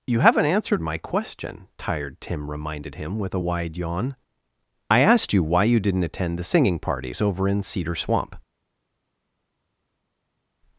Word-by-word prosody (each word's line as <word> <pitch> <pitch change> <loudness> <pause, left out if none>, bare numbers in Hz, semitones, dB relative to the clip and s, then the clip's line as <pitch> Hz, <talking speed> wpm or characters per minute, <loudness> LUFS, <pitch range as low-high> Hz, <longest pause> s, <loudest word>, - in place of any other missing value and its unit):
"You 120 -1 +1
haven't - - +7
answered 185 - +1
my 80 0 -3
question," 80 - -6
Tired 70 -3 -5
Tim 75 0 -7
reminded 75 -1 -7
him 105 +4 -6
with 95 -2 -4
a 95 - 0
wide 85 -2 -3
yawn. 90 +10 -4 0.7
"I 110 +3 +7
asked 225 - +5
you 95 -4 +4
why 90 +6 +3
you 115 0 +4
didn't 95 -3 0
attend 85 +1 -3
the 90 - -5
singing 90 -2 +3
parties 60 -1 -4
over 95 -2 +1
in 100 +1 0
Cedar 85 -3 -1
Swamp. - - -1
90 Hz, 150 wpm, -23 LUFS, 80-100 Hz, 0.7 s, haven't